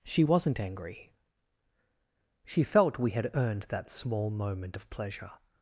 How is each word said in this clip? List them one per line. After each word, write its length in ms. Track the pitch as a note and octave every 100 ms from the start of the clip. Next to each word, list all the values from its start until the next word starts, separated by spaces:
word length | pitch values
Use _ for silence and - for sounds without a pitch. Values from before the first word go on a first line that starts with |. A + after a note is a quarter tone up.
She 200 | - -
wasn't 380 | D3+ F3 D#3+ A#2+
angry. 540 | G2 F#2+ E2+ F2 - _ _ _ _ _ _ _ _ _ _ _ _ _
She 180 | - -
felt 340 | C#3 G#3 F3+ -
we 140 | A#2+
had 200 | A#2 A#2
earned 280 | C#3+ A#2+ G#2 -
that 220 | G2+ -
small 380 | - B2+ G#2+ G#2+
moment 480 | G#2+ G2+ F#2+ F#2 F#2+
of 140 | -
pleasure. 420 | - G#2 - F2+ - _ _